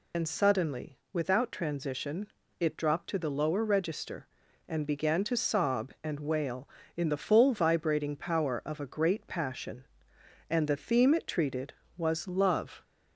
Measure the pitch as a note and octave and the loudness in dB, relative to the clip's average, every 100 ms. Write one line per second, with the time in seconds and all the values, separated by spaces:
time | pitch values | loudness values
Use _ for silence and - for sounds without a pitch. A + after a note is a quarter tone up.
0 | _ E3+ E3 - G3+ G3 E3 B2+ - - | _ -4 -4 2 2 4 0 -4 -8 -16
1 | _ E3+ D#3+ G3 B3 - D#3+ C#3+ C3+ C3 | _ -4 2 0 0 -2 -4 -2 -4 -4
2 | C#3+ E3 G#3 _ _ _ E3 - D#3+ E3 | -4 -6 -8 _ _ _ -2 0 0 0
3 | - F#3+ D3+ C#3 D#3 F#3+ A3 G3 F3 - | -2 -4 -2 0 0 0 2 0 0 -8
4 | - F#2+ - _ _ _ - D#3+ D3 C#3+ | -8 -10 -12 _ _ _ -6 -4 -2 0
5 | D3+ E3 G#3 A#3+ - G3+ D3 B2+ - - | 2 0 0 -2 0 0 2 0 -4 -8
6 | D#3 D3 D3 D#3 C#3+ B2+ - - - - | -6 -4 -2 -2 -2 -6 -10 -20 -14 -4
7 | E3 D3 - G#3+ C4+ A3+ E3 E3 D#3+ D3+ | -2 -2 4 6 6 4 2 2 2 0
8 | D3 C#3+ - E3 D3 B2 - D3+ C#3 - | -2 -6 -2 0 0 -2 -4 -8 -8 0
9 | D#3+ G#3 - F3 C#3 B2+ - A#2+ - _ | 0 0 -4 -4 -4 -4 -10 -10 -14 _
10 | _ _ - - _ E3 D3+ C#3 - A#3+ | _ _ -20 -20 _ 0 2 -2 2 4
11 | B3+ D#4 - - D3 B2+ B2+ - _ - | 6 4 0 -2 0 -2 -8 -14 _ -4
12 | D#3+ E3 - F3+ G3 C3+ D#2 - _ _ | -2 -2 -4 0 2 2 -4 -14 _ _
13 | _ | _